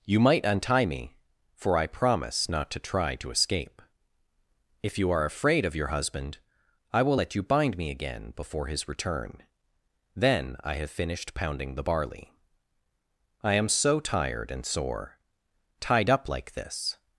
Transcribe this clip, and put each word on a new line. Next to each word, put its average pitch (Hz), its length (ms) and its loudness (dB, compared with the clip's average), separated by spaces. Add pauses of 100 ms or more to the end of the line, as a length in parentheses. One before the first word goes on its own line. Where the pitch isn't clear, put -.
You 101 140 4
might 131 260 6
untie 107 400 2
me, 65 300 -6 (400)
for 92 220 2
I 80 100 2
promise 92 640 0
not 78 220 -2
to - 80 -6
try 82 360 0
to - 160 -10
escape. - 500 0 (1000)
If - 160 -2
you 92 140 4
are 80 140 4
afraid 143 400 2
of 82 100 -2
your 76 120 0
husband, 71 520 -4 (520)
I 117 120 2
will 139 140 4
let 117 200 0
you 101 80 0
bind 135 340 2
me 80 140 -4
again 60 440 -8
before 73 320 -6
his 71 200 -6
return 71 560 -6 (760)
then 87 440 0
I 73 120 -4
have 76 160 -6
finished - 440 -4
pounding 67 400 -4
the 73 80 -4
barley. 76 500 -2 (1120)
I 101 100 2
am 107 140 4
so 147 320 2
tired 62 520 -2
and 65 140 -6
sore 62 540 -4 (600)
tied 117 300 2
up 135 200 2
like - 260 -6
this. - 440 -8 (220)